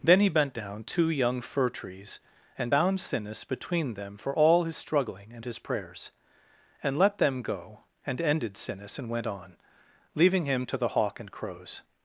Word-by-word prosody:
Then 180 Hz, +3 st, +9 dB
he 205 Hz, -1 st, +6 dB
bent 150 Hz, -5 st, +2 dB
down 105 Hz, -2 st, -7 dB
two 165 Hz, -, +2 dB
young 125 Hz, -5 st, +1 dB
fir 130 Hz, 0 st, 0 dB
trees, 95 Hz, -3 st, -8 dB, 0.4 s
and 120 Hz, -, -2 dB
bound 180 Hz, +8 st, +3 dB
Sinis 110 Hz, -, -2 dB
between 145 Hz, -1 st, -2 dB
them 100 Hz, 0 st, -9 dB
for 140 Hz, +6 st, -4 dB
all 165 Hz, +3 st, +7 dB
his 165 Hz, -1 st, -3 dB
struggling 115 Hz, -8 st, -1 dB
and 115 Hz, -1 st, -12 dB
his 120 Hz, -2 st, -3 dB
prayers; -, -, -5 dB, 0.7 s
and 140 Hz, +1 st, 0 dB
let 200 Hz, +2 st, +5 dB
them 130 Hz, -3 st, +2 dB
go, -, -, -6 dB, 0.3 s
and 130 Hz, -, -3 dB
ended 150 Hz, -10 st, +1 dB
Sinis, 100 Hz, +5 st, -1 dB
and 130 Hz, -4 st, -6 dB
went 115 Hz, 0 st, -3 dB
on, 95 Hz, -4 st, -7 dB, 0.6 s
leaving 180 Hz, +2 st, +5 dB
him 130 Hz, -3 st, 0 dB
to -, -, -2 dB
the -, -, 0 dB
hawk -, -, 0 dB
and -, -, -11 dB
crows. -, -, -8 dB
130 Hz, 185 wpm, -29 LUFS, 110-160 Hz, 0.7 s, Then